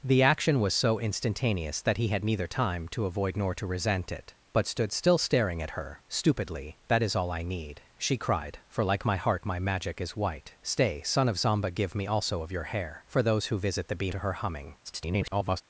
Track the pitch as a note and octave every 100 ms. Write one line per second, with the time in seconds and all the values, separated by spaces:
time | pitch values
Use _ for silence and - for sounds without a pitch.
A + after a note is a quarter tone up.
0 | B2+ C3 C3 D#3 - C#3 G2+ - B2 A2
1 | A2+ - A#2 - B2 F#2+ D#2 - - G#2+
2 | A2+ G2+ G#2 G#2+ F2 - A2+ F2 E2 -
3 | G2 F#2+ G2 G2+ G2 F2 F#2+ F2+ A2 F#2+
4 | - E2 - _ _ A2+ G2 - F2 -
5 | F3 F3 - C3 G2+ E2+ D2+ - C#2+ C#2+
6 | _ - D#3+ C3 E2+ D#2 C#2+ - - A#2
7 | G#2+ G#2 F2 E2+ E2+ F#2 D2+ D2 - -
8 | - C3 - F2+ D2 - _ - G2 G2
9 | A2+ F#2 - F#2 G#2 F2+ F#2+ F#2+ F2 -
10 | F2+ - G2+ D2+ - - - - A#2+ D2
11 | - C#3 B2+ G2 A#2 G#2 G2 F2 F#2+ G2+
12 | G2 G#2+ - F2+ D#2+ F2+ E2 G#2+ E2 -
13 | - C3+ A2+ A2 - G2+ G2 F#2 - F2
14 | F#2+ F2+ G2+ F2+ G2 D#2 C#2 - - -
15 | D#2+ G2 - G2+ G2 F#2